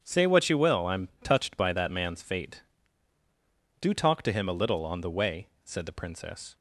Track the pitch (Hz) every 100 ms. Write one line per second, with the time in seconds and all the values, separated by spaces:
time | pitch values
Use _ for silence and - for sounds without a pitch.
0 | - 175 180 180 - 151 160 107 87 95
1 | 92 _ - 135 - - 92 90 85 90
2 | 87 82 - 92 80 - _ _ _ _
3 | _ _ _ _ _ _ _ _ - -
4 | 156 160 - 104 95 87 110 90 80 90
5 | 90 85 104 82 - _ - - 82 -
6 | 87 82 80 82 - -